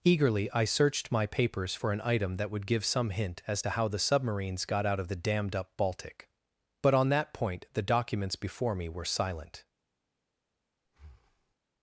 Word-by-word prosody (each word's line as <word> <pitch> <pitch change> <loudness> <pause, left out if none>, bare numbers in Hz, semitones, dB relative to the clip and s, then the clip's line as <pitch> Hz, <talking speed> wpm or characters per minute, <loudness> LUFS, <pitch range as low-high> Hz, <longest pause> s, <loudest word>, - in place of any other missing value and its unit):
Eagerly 140 - +4
I 115 -1 +2
searched 145 +6 +3
my 110 -3 +2
papers 105 -5 -1
for 110 - -1
an 105 +1 -2
item 100 -6 0
that 105 -1 -2
would 105 -2 -5
give 115 -1 +1
some 120 -1 +2
hint 95 -3 -4
as 105 -1 0
to 100 - -2
how 115 +2 +1
the 105 -1 -4
submarines 100 -5 +1
got 100 0 -1
out 100 -1 +1
of 95 - -4
the 100 - -4
dammed 105 +2 -1
up 95 -1 -4
Baltic. 95 -3 -4 0.6
But 140 -1 +7
on 130 0 +5
that 150 +2 +2
point 100 -8 -4
the 110 - 0
documents 110 -3 0
before 105 +4 -3
me 85 -3 -6
were 85 +1 -9
silent. 85 -4 -3
105 Hz, 180 wpm, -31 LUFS, 95-120 Hz, 0.6 s, But